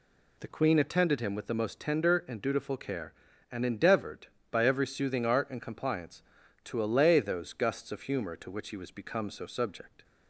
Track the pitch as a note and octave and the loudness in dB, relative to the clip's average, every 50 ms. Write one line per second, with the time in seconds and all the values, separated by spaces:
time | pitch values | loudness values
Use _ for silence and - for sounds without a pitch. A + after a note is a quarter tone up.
0 | _ _ _ _ _ _ _ _ - - - - D#3 D#3 D#3+ D#3 C3+ - - F3+ | _ _ _ _ _ _ _ _ -14 -12 0 2 4 6 6 6 4 4 2 2
1 | F3+ E3+ D3+ A#2 A#2+ G2+ G2+ G#2+ - - A#2 A2+ A#2 - - _ - D#3 D3+ D#3 | 2 2 2 0 0 -2 -2 -4 -4 -2 -2 0 0 -2 -4 _ -4 -2 -2 2
2 | D#3 E3+ F3 F3 F3 - B2 G#2 A2 C3+ C3+ C3+ C3 - C3+ B2 - - G2 F2 | 4 4 2 2 0 -6 -10 -4 -2 0 -2 -2 -2 -4 -8 -6 -4 -6 -6 -6
3 | D#2 - _ _ _ _ _ _ _ _ B2+ A#2 B2 B2 A#2 G#2+ D#3+ F3+ G3 D3 | -6 -10 _ _ _ _ _ _ _ _ -4 -2 -2 -2 2 4 6 6 6 6
4 | G2 D#2 D2+ - - - _ _ _ _ - A2+ A2+ B2+ C3 C3+ C#3 - - - | 2 -8 -12 -12 -18 -20 _ _ _ _ 0 2 4 4 4 2 -2 -4 -2 -4
5 | C#3 C3 B2+ B2 A#2 A#2 A#2+ C3+ C#3 - C3 A#2+ - B2+ A2 - - C3+ A2 F2+ | -2 -2 0 0 0 2 2 2 0 -2 -8 -8 -8 -10 -10 -6 -4 -4 -4 -4
6 | E2+ - - - _ _ _ - - _ _ _ _ - - A#2 G#2+ G#2+ A2+ C3 | -8 -12 -16 -20 _ _ _ -20 -20 _ _ _ _ -6 -4 -2 0 2 2 4
7 | D3 E3 F3 D3+ G#2 G2+ F#2 F2 E2 - - - B2 A2+ G#2 - - - G#2 - | 6 6 6 6 4 2 -4 -4 -6 -10 -4 -2 -2 -2 -2 -4 -10 -10 -10 -8
8 | - - C#3 C3+ A2 F2 E2+ - - F#2+ F#2 G#2 - - A2 G2 F2+ - _ G2 | -4 -4 -2 -2 -2 -4 -8 -10 -10 -8 -8 -8 -8 -8 -10 -10 -10 -10 _ -14
9 | - - - A2+ G#2+ G2 - - F2+ - - - B2 G#2+ F2 - - - _ - | -14 -6 -4 -4 -4 -4 -8 -10 -12 -8 -4 -4 -4 -4 -4 -14 -18 -20 _ -20
10 | _ _ _ _ _ | _ _ _ _ _